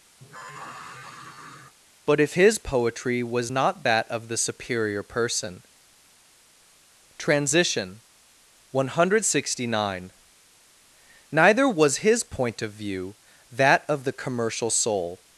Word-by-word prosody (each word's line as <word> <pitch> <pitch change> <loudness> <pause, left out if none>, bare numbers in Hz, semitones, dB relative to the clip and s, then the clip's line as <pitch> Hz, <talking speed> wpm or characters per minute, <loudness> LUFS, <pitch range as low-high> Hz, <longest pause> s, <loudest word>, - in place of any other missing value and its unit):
But 150 0 +3
if 150 +1 +1
his 205 +5 +5
poetry 120 - -3
was 120 +1 -4
not 135 +8 -1
that 115 -3 +2
of 115 -1 -8
the 115 - -6
superior 110 -2 -3
person, 115 -5 -4 1.5
TRANSITION. 145 - +1 0.7
One 135 0 -1
hundred 185 +9 +2
sixty 130 -7 0
nine 100 -4 -3 1.2
neither 210 - +6
was 155 - +3
his 225 +3 +3
point 120 -4 -5
of 110 -3 -7
view 100 -2 -9 0.4
that 135 +3 +4
of 150 -2 -2
the 135 0 -4
commercial 115 -4 -5
soul. 100 -5 -1
125 Hz, 105 wpm, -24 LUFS, 110-150 Hz, 1.5 s, neither